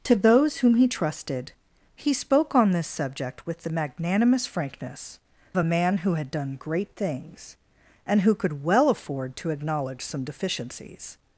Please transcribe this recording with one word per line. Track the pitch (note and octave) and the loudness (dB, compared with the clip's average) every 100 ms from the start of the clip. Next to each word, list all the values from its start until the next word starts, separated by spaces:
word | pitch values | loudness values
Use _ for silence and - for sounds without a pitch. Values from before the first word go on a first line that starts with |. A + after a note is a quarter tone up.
To | - | 2
those | A3 A3 A#3+ D4+ - | 4 6 6 4 2
whom | A#3+ | 4
he | A#3 B3+ | 4 4
trusted | - D#3 - - C3 C3+ _ _ _ _ | 2 -4 -4 -8 -8 -8 _ _ _ _
he | - D4 | -6 -2
spoke | C#4 - C#4 D#4 | -2 2 2 4
on | A#3+ G#3 | 4 4
this | F3 D#3 | 2 -2
subject | - C3+ C3+ C3 - | -6 -6 -4 -8 -8
with | - E3 | -10 -8
the | E3 | -4
magnanimous | E3 D3+ - E3+ G3 A#3+ B3+ - | -4 -4 -4 -2 2 4 2 -2
frankness | F#3 C#3 - - - - - _ _ _ F#3 | -4 -6 -8 -12 -12 -18 -20 _ _ _ 0
a | |
man | E3 E3+ F3 G3 | 2 2 2 2
who | F#3 | 0
had | E3 C#3+ | 0 -2
done | D#3 C#3 C3+ | -4 -4 -8
great | D#3 E3 G3+ - | -4 -4 -4 -4
things, | G3 C3+ D#3 - - - _ _ _ _ - | -4 -4 -10 -18 -20 -20 _ _ _ _ 0
and | G#3 | 4
who | F#3+ | 4
could | G#3 D#3 C#3+ | 2 -2 -2
well | D3 G#3+ D4 | 2 4 4
afford | D3+ - C3+ C3 - | 0 -4 -6 -6 -6
to | E3 | -6
acknowledge | D3 D3+ D3+ C3 B2+ | -4 -2 -2 -4 -8
some | - C#3+ | -8 -6
deficiencies. | C3 - F#3+ - B2 - - - - - _ | -6 -6 -6 -6 -8 -12 -16 -16 -18 -20 _